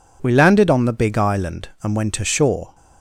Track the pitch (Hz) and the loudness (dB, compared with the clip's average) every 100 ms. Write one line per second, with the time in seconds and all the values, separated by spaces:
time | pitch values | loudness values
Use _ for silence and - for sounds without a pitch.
0 | _ _ 127 123 165 202 185 131 120 117 | _ _ 0 4 4 4 4 2 0 0
1 | 110 110 101 101 87 85 - - 107 107 | -2 0 0 -2 -6 -10 -16 -8 -4 -4
2 | 110 - 101 - 143 92 - _ _ _ | -4 -4 -6 0 0 -2 -8 _ _ _